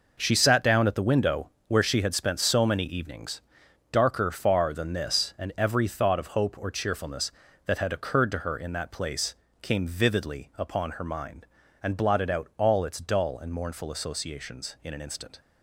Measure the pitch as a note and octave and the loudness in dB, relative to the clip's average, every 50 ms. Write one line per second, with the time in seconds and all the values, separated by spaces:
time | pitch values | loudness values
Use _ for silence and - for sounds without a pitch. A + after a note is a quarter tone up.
0 | _ _ _ - - - A#2 - - C3+ B2 B2 - A#2 A2+ A2+ A2+ G#2 - - | _ _ _ -6 0 0 2 4 6 6 6 6 6 4 6 6 4 4 2 2
1 | F#2+ A2 C#3+ C#3 G2+ E2+ D2 D2 - - _ _ _ _ A2+ A2 G2+ - - A2 | 2 4 4 4 4 2 0 0 -6 -10 _ _ _ _ 4 4 4 4 2 2
2 | G2 G2 F2 - - G2 F2+ - - - - A#2+ A2+ A2+ G#2+ F#2+ F#2 D#2+ F2 F2+ | 0 0 -2 0 -2 -2 -2 0 0 2 4 4 4 4 2 0 -2 -4 -6 -8
3 | E2 D#2 B1+ G#1+ A1+ - - - _ _ _ _ - _ _ _ _ _ - A#2 | -8 -8 -12 -12 -10 -12 -12 -12 _ _ _ _ -20 _ _ _ _ _ 4 4
4 | A#2+ B2+ - - G#2 F2 - - - G#2 F#2+ F2+ E2+ D#2 D2+ D#2+ D#2+ E2 F2 F2 | 4 4 2 0 -2 -2 -2 0 2 4 4 4 4 2 0 -4 -4 -4 -4 -4
5 | - - - - - - - - F#2+ F#2+ - - G#2+ G#2+ A2+ B2 A#2 G2+ - - | -2 0 0 0 0 -2 -6 -8 -8 -8 -2 0 0 2 2 2 0 0 0 0
6 | A2 G2 F#2 F2 D#2+ - - A2 G#2 G2+ - - - F#2+ - - - G2+ F2+ - | 2 2 2 2 -2 -2 0 0 0 0 -2 -6 -8 -6 -6 -4 -4 -4 -4 -4
7 | F2 D2+ C#2 C2+ - - _ - - - _ _ _ - F#2+ - G2+ F#2 E2+ - | -6 -10 -6 -6 -6 -8 _ -14 -20 -20 _ _ _ -2 0 0 2 0 0 -2
8 | - - - C#3 B2+ G#2+ G2 E2+ - F2 D#2 A1+ - F2 E2+ F2 D#2+ - - - | -4 0 2 2 2 2 0 -4 -4 -4 -6 -6 -6 -6 -6 -6 -6 -8 -6 -6
9 | F#2 D#2+ C#2 - - - - _ _ _ _ _ - - A2+ G2 F2+ E2+ E2+ F2 | -6 -4 -2 -4 -4 -6 -6 _ _ _ _ _ -2 0 0 0 0 -2 0 2
10 | A2+ A#2+ G#2 G2+ D#2 D2+ D2 C#2 C2+ _ _ - F#2 - - G2+ F2 E2 - - | 2 4 4 2 -2 -2 -10 -10 -12 _ _ -8 -8 -4 -2 -4 -4 -4 -6 -8
11 | F2+ E2 D#2+ D#2 C#2+ C2+ C#2+ D#2+ - _ _ _ _ _ _ _ - G2 G2 F#2 | -6 -6 -6 -6 -8 -10 -12 -18 -20 _ _ _ _ _ _ _ -4 -4 -2 2
12 | A2 G#2 G2+ F#2+ F#2+ F2+ F2+ E2+ D#2+ - _ - G#2+ A2 A2 G2 F2 D2+ - - | 2 4 4 4 2 2 0 -2 -2 -6 _ 2 2 4 4 4 0 -2 -6 -10
13 | E2+ - G#2+ G2 F2+ D2+ C2 - D#2+ E2+ E2+ E2+ F2 E2+ E2 - E2+ D#2 D2+ - | -4 0 2 2 2 0 -4 -6 -8 -8 -6 -4 -6 -6 -6 -8 -8 -8 -8 -6
14 | - F2 D2 - - E2 D2 C#2 - - - B1+ - - - _ - F2 D2+ C#2+ | -6 -6 -6 -6 -8 -8 -10 -10 -12 -12 -12 -12 -14 -14 -14 _ -10 -10 -8 -8
15 | D2 D2 - - - - - - _ _ _ _ | -8 -10 -10 -12 -12 -16 -18 -20 _ _ _ _